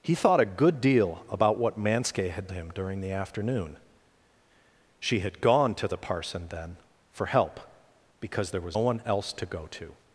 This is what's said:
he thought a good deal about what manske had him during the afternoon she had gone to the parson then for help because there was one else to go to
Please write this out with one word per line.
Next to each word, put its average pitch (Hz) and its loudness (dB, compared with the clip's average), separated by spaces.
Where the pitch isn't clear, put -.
he 165 2
thought 185 6
a 117 6
good 127 2
deal 110 4
about 107 2
what 117 0
manske 107 0
had 90 -8
him 85 -8
during 95 -6
the 95 -6
afternoon 98 -4
she - 0
had 92 -6
gone 123 4
to - -4
the 90 -4
parson 87 -6
then 85 -10
for 98 -6
help - 2
because 104 -4
there 95 -4
was 87 -4
one 117 0
else 104 -2
to - -6
go 82 -8
to - -14